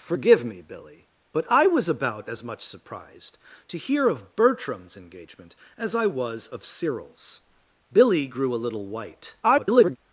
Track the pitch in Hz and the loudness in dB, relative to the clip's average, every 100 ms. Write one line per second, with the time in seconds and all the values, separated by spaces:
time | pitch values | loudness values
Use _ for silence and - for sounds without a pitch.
0 | - 151 170 208 120 92 80 90 - - | -6 0 4 4 4 -12 -16 -18 -18 -20
1 | _ _ _ 156 - 254 339 330 170 131 | _ _ _ -6 2 4 4 2 0 -2
2 | 131 107 107 117 117 110 - 90 - 101 | -4 -6 -12 -12 -12 -12 -12 -16 -16 -18
3 | 76 - - _ - - - 170 - 285 | -16 -18 -18 _ -20 -20 -14 -12 -2 2
4 | 262 131 98 - 233 247 - 101 90 98 | 2 0 -8 2 2 4 -6 -10 -12 -18
5 | 87 90 82 - 85 - - - 226 233 | -18 -20 -20 -20 -20 -20 -20 -10 -4 -2
6 | 220 135 120 113 - 120 - - 165 117 | -2 -2 -6 -6 -8 -8 -8 -4 -4 -6
7 | 76 - - - _ _ _ _ _ 180 | -12 -14 -14 -14 _ _ _ _ _ 6
8 | 247 170 135 - 135 120 120 113 98 113 | 6 4 -2 -4 -2 -2 -4 -8 -8 -10
9 | 98 - - - 220 277 - 240 175 131 | -12 -12 -14 -2 2 2 4 4 4 0
10 | _ | _